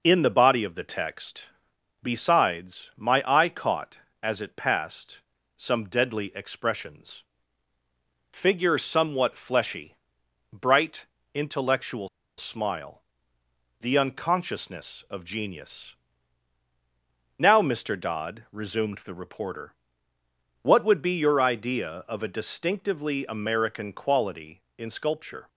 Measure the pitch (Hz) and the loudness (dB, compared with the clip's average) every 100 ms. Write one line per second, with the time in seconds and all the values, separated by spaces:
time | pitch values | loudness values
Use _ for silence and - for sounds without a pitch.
0 | 165 180 135 101 127 127 101 85 82 - | 6 6 6 8 8 6 0 -6 -8 -6
1 | 78 - - - - _ _ _ _ _ | -6 -6 -16 -16 -20 _ _ _ _ _
2 | 123 117 - 170 104 85 90 - - - | -6 -2 4 6 6 0 -12 -18 -20 -6
3 | 113 135 127 143 170 - 117 82 - - | 2 2 4 4 4 0 -2 -2 -4 -20
4 | _ _ 110 101 101 - 135 98 80 - | _ _ -4 -4 -8 -4 0 0 -2 -14
5 | - - _ _ _ _ - 120 101 120 | -20 -20 _ _ _ _ -2 -2 0 0
6 | 127 107 101 98 - - 117 107 - 76 | 0 -2 -6 -10 -14 -4 -2 -2 -8 -16
7 | - - _ _ _ _ _ _ _ _ | -20 -20 _ _ _ _ _ _ _ _
8 | _ _ _ - 180 185 175 147 - 160 | _ _ _ 0 0 2 0 0 2 0
9 | 160 135 123 - - 127 - 87 73 _ | 0 0 0 -2 0 0 0 -8 -14 _
10 | _ _ _ _ _ 101 127 139 160 - | _ _ _ _ _ -4 4 6 4 -8
11 | - _ _ 143 147 147 131 131 - 117 | -20 _ _ -6 -4 -2 0 0 -2 -8
12 | 95 _ _ - - 113 107 82 73 - | -8 _ _ -14 -12 -4 -2 -2 -8 -18
13 | _ _ _ _ _ _ _ _ 120 139 | _ _ _ _ _ _ _ _ 0 2
14 | 135 131 - 180 - 101 - 85 - - | 0 -4 0 0 -2 -8 -8 -12 -12 -16
15 | - 98 87 107 104 80 67 - - _ | -12 -12 -8 -8 -8 -10 -16 -18 -20 _
16 | _ _ _ _ _ _ _ _ _ _ | _ _ _ _ _ _ _ _ _ _
17 | _ _ _ - 170 220 165 117 - 98 | _ _ _ 4 6 6 4 -2 -4 -4
18 | 87 80 82 - - 104 104 110 107 98 | -4 -4 -6 -10 -16 -10 -6 -2 -2 -4
19 | - 87 87 - 98 80 73 _ _ _ | -12 -12 -12 -8 -8 -8 -14 _ _ _
20 | _ _ _ _ _ _ 127 226 202 180 | _ _ _ _ _ _ 4 4 6 2
21 | 170 180 147 143 127 117 117 127 85 85 | 2 2 2 4 2 0 -4 -4 -4 -8
22 | - 110 107 101 - - 165 196 202 165 | -8 -6 -4 -4 -6 -4 -4 -2 -4 -4
23 | 147 139 135 110 107 113 110 - 104 - | -4 -4 -6 -6 -2 0 0 -4 -10 -6
24 | - 139 104 80 78 80 _ - 113 - | 0 0 0 -6 -16 -20 _ -12 -12 -4
25 | 151 156 - 65 - | -4 -4 -8 -16 -18